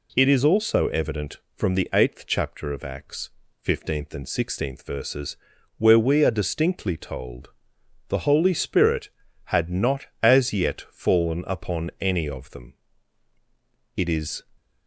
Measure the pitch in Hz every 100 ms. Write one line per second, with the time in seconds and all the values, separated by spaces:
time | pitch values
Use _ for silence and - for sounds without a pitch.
0 | _ - 135 135 143 208 - 95 80 78
1 | 78 76 73 - _ _ 98 92 90 98
2 | 117 - - - 80 - 73 71 71 67
3 | _ - - - _ _ - 78 - 76
4 | 73 71 67 - 120 - 71 64 - 71
5 | - 73 71 - _ _ _ _ 110 113
6 | 117 147 139 104 98 - 160 180 - 80
7 | - 69 64 62 - _ _ _ _ -
8 | _ 92 143 151 185 175 - - 85 69
9 | - _ _ _ - 92 82 90 120 139
10 | - _ 113 131 123 101 76 - - _
11 | - 90 85 82 - 95 - 85 82 _
12 | 95 92 76 67 - 64 62 _ _ _
13 | _ _ _ _ _ _ _ _ _ -
14 | 85 80 76 - _ _ _ _